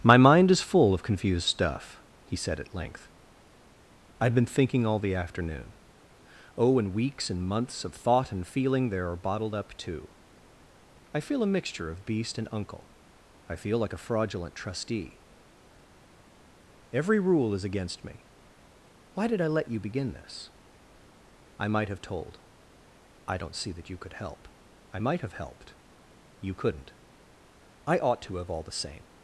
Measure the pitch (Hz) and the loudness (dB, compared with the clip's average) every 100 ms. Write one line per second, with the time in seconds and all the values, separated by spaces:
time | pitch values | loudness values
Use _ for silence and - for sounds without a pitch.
0 | 117 123 131 160 185 185 - 185 110 92 | 10 12 12 10 8 6 4 6 6 4
1 | - 98 98 87 - - 85 67 - - | 0 0 2 2 0 0 0 0 -12 -20
2 | - - - 92 - 80 - 92 78 - | -20 -20 -8 -6 -4 -4 -6 -8 -8 -12
3 | - - - - - - - - - - | -20 -20 -20 -20 -20 -20 -20 -20 -20 -20
4 | - - 120 120 117 - 131 131 113 107 | -20 -2 2 4 2 2 2 2 0 0
5 | 101 92 87 - 82 73 58 - - - | 0 -2 -4 -6 -6 -6 -12 -20 -20 -20
6 | - - - - - - 120 131 98 98 | -20 -20 -20 -20 -16 0 2 4 0 -2
7 | 131 - - 90 90 107 127 - 92 - | -2 -4 -6 -4 -2 -2 -4 -6 -12 -4
8 | 120 123 131 95 87 139 135 131 127 95 | 2 2 2 -6 -4 -2 0 0 0 -2
9 | 90 87 95 107 110 104 - - - 78 | -4 -4 -4 -2 -4 -6 -8 -12 -10 -10
10 | - - - - - - - - - - | -10 -20 -20 -20 -20 -20 -20 -20 -20 -20
11 | - 151 - 285 202 190 - - 80 85 | -8 -8 -4 -2 0 0 -2 -8 -8 -8
12 | - 110 113 - 110 107 101 - - - | -4 -4 -2 -6 -6 -6 -8 -12 -18 -20
13 | - - - - - 82 101 117 104 87 | -20 -20 -20 -20 -12 -8 -2 -2 -2 -6
14 | - 110 110 98 85 - 104 90 - 113 | -4 -2 0 -4 -8 -10 -10 -10 -6 -6
15 | 85 - - - - - - - - - | -6 -14 -20 -20 -20 -20 -20 -20 -20 -20
16 | - - - - - - - - - 120 | -20 -20 -20 -20 -20 -20 -20 -20 -4 -2
17 | 170 214 185 170 113 101 98 98 90 - | 2 2 4 4 4 0 -2 -4 -4 -8
18 | - - - - - - - - - - | -14 -16 -20 -20 -20 -20 -20 -20 -20 -20
19 | - - 226 214 160 156 135 113 101 131 | -10 -4 0 2 2 2 0 -4 -4 -4
20 | 131 67 - - - - - - - - | -4 -8 -16 -18 -18 -20 -20 -20 -20 -20
21 | - - - - - - 104 107 104 98 | -20 -20 -20 -20 -20 -6 -2 0 -2 -6
22 | - 90 - - - - - - - - | -8 -8 -8 -16 -20 -20 -20 -20 -20 -20
23 | - - - 92 82 - 104 87 - 92 | -20 -14 -6 -6 -6 -10 -10 -10 -12 -14
24 | - - 95 - - - - - - 95 | -12 -12 -12 -12 -20 -20 -20 -20 -12 -4
25 | 113 170 101 - 69 - - - - - | -2 -2 -6 -10 -12 -14 -20 -20 -20 -20
26 | - - - - 95 92 98 73 - - | -20 -20 -20 -10 -8 -2 -4 -4 -16 -20
27 | - - - - - - - - - 175 | -20 -20 -20 -20 -20 -20 -20 -10 -2 2
28 | 131 120 - 92 87 80 - - - 76 | 2 0 -4 -8 -6 -8 -8 -10 -10 -12
29 | - - | -20 -20